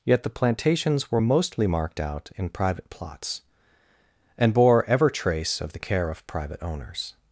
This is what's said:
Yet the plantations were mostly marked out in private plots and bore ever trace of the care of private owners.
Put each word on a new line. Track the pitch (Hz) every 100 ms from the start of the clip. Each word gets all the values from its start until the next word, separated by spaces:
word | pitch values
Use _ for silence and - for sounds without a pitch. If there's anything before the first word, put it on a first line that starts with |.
Yet | - 123
the | -
plantations | - 123 117 156 165 156 143 -
were | 117
mostly | 113 143 180 - 104
marked | 85 80 -
out | 76 73 - -
in | 90
private | - 95 87 _
plots | - 85 - - - _ _ _ _ _ _ _ _ _ -
and | 117
bore | 113 123 117 -
ever | 127 151
trace | - 95 80 80 -
of | 78
the | -
care | - 95 85
of | 78 -
private | 85 73 78
owners. | 85 76 62 - - _ _